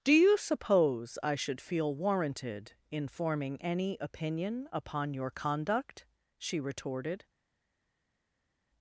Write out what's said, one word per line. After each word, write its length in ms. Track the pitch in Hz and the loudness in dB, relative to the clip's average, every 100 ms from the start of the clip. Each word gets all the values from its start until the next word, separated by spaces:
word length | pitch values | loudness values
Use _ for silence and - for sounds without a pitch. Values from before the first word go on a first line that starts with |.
"Do 100 | - | 8
you 220 | 311 370 | 8 8
suppose 840 | 415 - 302 - 196 156 120 117 - | 6 2 -4 4 6 6 2 -6 -4
I 140 | 151 | -2
should 260 | 147 - 131 | -2 -4 -6
feel 320 | - 170 151 | -4 -2 -2
warranted 800 | 139 190 196 151 135 127 104 104 - _ | -2 0 0 0 -4 -6 -8 -10 -20 _
in 180 | 151 139 | -6 -6
forming 540 | - 165 151 135 139 | -4 -2 -2 -4 -6
any 380 | 175 175 190 190 | -4 -2 -2 -4
opinion 680 | 143 - 160 160 190 240 277 | -8 -6 -4 -2 -4 -6 -6
upon 400 | 156 - 151 147 | -8 -6 -4 -4
your 160 | 135 131 | -4 -6
conduct?" 800 | - 147 147 156 220 - - - _ _ _ | -4 -2 -2 0 -2 -4 -20 -20 _ _ _
she 200 | - 165 | -6 -4
retorted. 640 | 135 131 139 131 135 180 - _ _ _ _ _ _ _ _ _ _ _ _ _ _ _ | -4 -6 -6 -4 -6 -8 -12 _ _ _ _ _ _ _ _ _ _ _ _ _ _ _